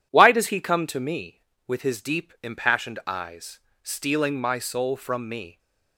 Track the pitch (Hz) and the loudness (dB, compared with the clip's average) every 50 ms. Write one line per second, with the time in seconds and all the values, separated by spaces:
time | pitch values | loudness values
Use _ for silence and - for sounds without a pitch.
0 | _ _ - 160 196 233 240 233 202 - 208 185 - - 175 170 165 - - 139 | _ _ 8 10 10 10 8 6 0 0 -2 -4 0 0 0 0 0 -2 -4 -4
1 | 127 143 170 139 90 82 _ _ _ _ _ _ _ - 127 123 - 139 120 107 | -4 -4 -4 -6 -8 -12 _ _ _ _ _ _ _ -6 -6 -2 0 -2 -2 -2
2 | - 135 151 170 - _ - _ - 117 113 - - 123 120 120 - 123 113 - | -4 -4 -4 -4 -4 _ -20 _ -12 -10 -10 0 2 2 2 2 -2 -10 -12 -10
3 | - 95 95 92 87 85 85 85 - - - _ _ _ _ _ _ - - - | -8 -6 -6 -6 -8 -10 -12 -16 -16 -18 -18 _ _ _ _ _ _ -10 -10 -6
4 | - 143 147 151 147 143 143 131 120 123 127 123 - - - 123 127 131 135 131 | -2 -2 0 0 0 0 0 -2 -2 -2 -2 -2 -4 -4 -2 -2 0 0 -2 -4
5 | - - 123 123 120 110 117 117 92 85 - _ _ _ _ _ _ _ _ | -4 -4 -4 -4 -4 -8 -10 -10 -10 -14 -18 _ _ _ _ _ _ _ _